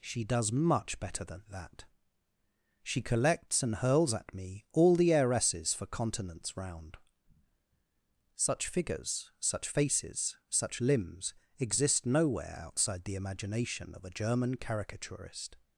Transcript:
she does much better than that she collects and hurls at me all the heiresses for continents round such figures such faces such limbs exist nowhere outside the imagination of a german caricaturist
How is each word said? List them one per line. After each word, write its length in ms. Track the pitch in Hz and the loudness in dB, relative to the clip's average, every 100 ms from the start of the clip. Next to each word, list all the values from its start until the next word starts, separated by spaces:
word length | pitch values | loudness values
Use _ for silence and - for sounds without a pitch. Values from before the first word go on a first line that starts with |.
she 220 | - 120 | -6 -6
does 280 | 107 120 104 | 0 2 2
much 480 | 123 165 139 - - | 2 4 4 0 -8
better 240 | 98 - | -6 -6
than 220 | 92 85 - | -8 -12 -12
that 360 | 98 82 - - _ _ _ _ _ _ _ _ _ | -12 -12 -16 -20 _ _ _ _ _ _ _ _ _
she 200 | - 127 | -6 -4
collects 580 | - 117 139 170 - - | 0 2 4 0 -2 0
and 140 | 123 | 0
hurls 380 | 110 127 143 165 | 0 4 4 4
at 180 | 113 - | 0 -6
me 320 | 95 92 101 _ | -12 -10 -12 _
all 220 | 160 175 | 6 6
the 180 | 175 175 | 8 6
heiresses 640 | 156 127 123 - 85 80 | 6 4 4 2 0 -2
for 100 | - | -4
continents 720 | 98 - 113 - 92 82 - - | -6 -4 -2 -2 -8 -8 -10 -8
round 400 | 95 82 80 - _ _ _ _ _ _ _ _ _ _ _ _ _ | -8 -10 -14 -18 _ _ _ _ _ _ _ _ _ _ _ _ _
such 340 | - - - - | -2 -2 0 -2
figures 640 | 180 165 - - - - _ | -2 -2 -4 -4 -6 -8 _
such 300 | - - - | -2 -2 -2
faces 720 | - 147 - - - - - _ | 2 2 2 -2 -6 -6 -8 _
such 300 | - - - | -2 -2 0
limbs 560 | 120 139 85 85 - - _ - | 4 4 2 -8 -10 -10 _ -6
exist 480 | 117 98 143 - 120 | -2 2 2 2 2
nowhere 500 | 143 160 98 80 80 | 4 4 0 -4 -10
outside 420 | 82 - - 92 | -6 -2 -2 -2
the 140 | 95 98 | -4 -4
imagination 760 | 98 95 98 110 120 - 82 | -4 -6 -4 -2 -2 -6 -10
of 100 | 82 | -12
a 60 | 92 | -12
german 440 | - 107 120 123 | -4 0 2 0
caricaturist 1040 | 131 - 107 98 104 - 92 90 - - - _ | -2 -4 -4 -4 -10 -12 -12 -14 -12 -14 -16 _